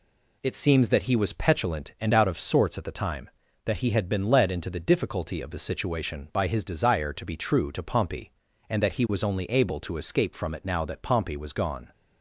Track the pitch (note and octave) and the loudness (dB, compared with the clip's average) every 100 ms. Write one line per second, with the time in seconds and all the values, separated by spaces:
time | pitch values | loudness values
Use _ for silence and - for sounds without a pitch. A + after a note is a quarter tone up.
0 | _ _ _ _ C3 - D3 C3+ A2 A2 | _ _ _ _ -4 2 6 6 6 4
1 | G2 A#2+ G2+ - - D#3 F2+ D#2 C#2+ _ | 2 2 2 2 2 2 0 -4 -8 _
2 | A2 A2+ G2 E2 - D3 F#2+ - - - | 2 4 4 0 2 4 4 0 -8 -4
3 | G2 D2 C2+ _ _ _ - G#2 B2+ G#2+ | -4 -6 -10 _ _ _ -4 -2 2 0
4 | F#2 G#2 G2+ C3 F#2 F2+ F2+ F2 E2 E3+ | 0 -2 4 4 4 0 -4 -4 2 2
5 | - F#2+ E2+ E2+ C2 D#2+ - G2 F#2+ E2 | 2 -4 -4 -6 -6 -4 -2 -2 -2 -2
6 | D#2+ D2+ C#2 G2+ F#2+ G#2+ F#2+ E2+ A#2 G2+ | -4 -8 -6 -2 0 -2 -2 0 2 2
7 | D2+ D2 E2+ D#2+ - C#3+ C#2+ - D#2+ A#2+ | -2 -6 -8 -8 0 0 0 -6 -2 -2
8 | F#2 B1+ - _ _ _ _ G#2+ G2+ - | -2 -6 -12 _ _ _ _ 0 0 0
9 | A2+ G2 G#2 F#2+ F2+ C3 G2+ D2+ - D#2+ | 0 0 0 -2 0 0 0 -2 -6 -2
10 | - - G2+ - E2 D#2+ F#2+ F2 D#2+ - | 0 0 -2 -2 -6 -4 -4 -2 -2 -6
11 | - B2 G2 C#2+ D2 - F2 C2 B1+ _ | 0 0 0 -6 -6 -4 -4 -4 -12 _
12 | _ _ | _ _